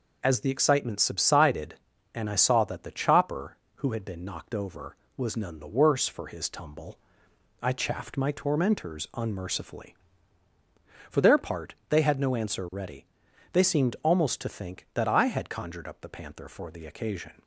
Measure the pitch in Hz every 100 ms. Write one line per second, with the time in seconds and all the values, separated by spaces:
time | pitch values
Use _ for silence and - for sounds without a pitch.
0 | _ _ 135 131 139 131 - 143 123 101
1 | - 98 - 143 151 82 76 - _ _
2 | _ 120 104 104 - 120 107 90 78 -
3 | - 160 180 67 69 _ _ _ 131 110
4 | 95 82 90 87 - 104 98 76 71 _
5 | _ - 120 117 92 80 76 107 156 135
6 | - - 80 85 - - 80 76 80 -
7 | _ _ _ _ _ _ 127 131 - -
8 | - - 139 147 143 147 190 214 85 78
9 | - - 117 95 92 - - 76 - _
10 | _ _ _ _ _ _ _ _ _ -
11 | - - 175 - - 90 80 - _ 156
12 | 147 143 135 123 107 - 90 95 92 69
13 | _ _ _ _ _ 175 185 156 127 -
14 | 156 180 147 - - - 92 92 _ -
15 | 110 127 254 165 - - 90 85 - -
16 | 87 - 76 71 71 - 85 82 80 -
17 | 113 95 - -